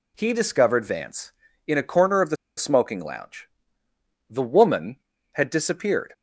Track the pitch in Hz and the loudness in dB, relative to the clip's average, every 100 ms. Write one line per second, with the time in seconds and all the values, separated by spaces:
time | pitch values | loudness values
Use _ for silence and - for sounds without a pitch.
0 | _ - 220 233 208 - 120 120 104 90 | _ -6 -2 -2 -2 2 4 2 -2 -8
1 | 60 - - _ _ _ - 147 - 175 | -8 -14 -18 _ _ _ -4 -4 0 2
2 | 185 196 165 151 _ - - 135 120 98 | 4 2 0 -4 _ -12 2 2 2 -6
3 | 76 60 50 - - _ _ _ _ _ | -10 -12 -14 -20 -20 _ _ _ _ _
4 | _ _ _ 113 120 156 220 95 85 131 | _ _ _ -6 2 4 4 2 -4 -14
5 | _ _ _ - 139 160 - 160 208 143 | _ _ _ -4 -2 -2 -4 -6 -2 -2
6 | - - | -4 -18